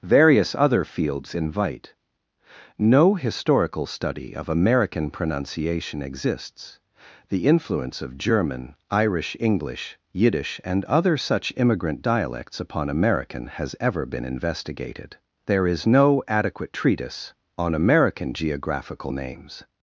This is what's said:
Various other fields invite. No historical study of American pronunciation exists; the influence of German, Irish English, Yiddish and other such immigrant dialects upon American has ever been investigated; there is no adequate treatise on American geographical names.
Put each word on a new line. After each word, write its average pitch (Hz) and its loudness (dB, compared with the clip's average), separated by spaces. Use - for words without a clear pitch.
Various 123 6
other 127 2
fields 71 -4
invite. 82 -4
No 135 6
historical 117 0
study 69 -6
of 78 -8
American 87 2
pronunciation 80 -4
exists; 69 -8
the 95 -2
influence 92 2
of 65 -8
German, 71 0
Irish 101 0
English, 76 -2
Yiddish 92 0
and 92 0
other 165 2
such - -2
immigrant 90 0
dialects 78 -2
upon 73 -4
American 73 0
has - -8
ever 90 -2
been 64 -6
investigated; 67 -8
there 95 2
is 87 0
no 139 6
adequate 104 -2
treatise - -2
on 85 0
American 95 2
geographical 71 -4
names. 67 -10